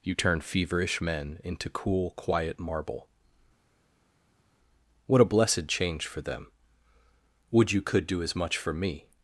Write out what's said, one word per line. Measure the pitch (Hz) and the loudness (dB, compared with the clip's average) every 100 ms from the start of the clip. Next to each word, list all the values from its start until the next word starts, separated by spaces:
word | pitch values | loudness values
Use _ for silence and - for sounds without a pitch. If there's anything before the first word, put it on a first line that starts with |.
You | 95 | -4
turn | 87 92 82 | 0 0 0
feverish | - 95 82 87 92 - | 0 -2 0 0 -2 -2
men | 85 80 73 78 | -2 -4 -6 -10
into | 92 90 - | -10 -8 -8
cool, | - 101 92 90 | -6 -2 0 -2
quiet | - - 85 80 - | -6 -2 -2 -2 -6
marble. | 82 80 76 64 - _ _ _ _ _ _ _ _ _ _ _ _ _ _ _ _ _ _ _ | -6 -4 -6 -10 -12 _ _ _ _ _ _ _ _ _ _ _ _ _ _ _ _ _ _ _
What | - 127 | 4 6
a | |
blessed | 113 104 110 - 76 | 8 6 4 2 -2
change | - 90 78 | -2 0 -2
for | - 78 | -6 -8
them! | 71 67 - _ _ _ _ _ _ _ _ _ _ | -8 -8 -12 _ _ _ _ _ _ _ _ _ _
Would | 117 107 | 4 4
you | 101 | 2
could | - 98 80 | 2 0 0
do | 90 | -2
as | 85 | -2
much | 90 85 - | -2 -2 -2
for | - | -4
me!" | 80 95 71 - _ | -2 -4 -6 -14 _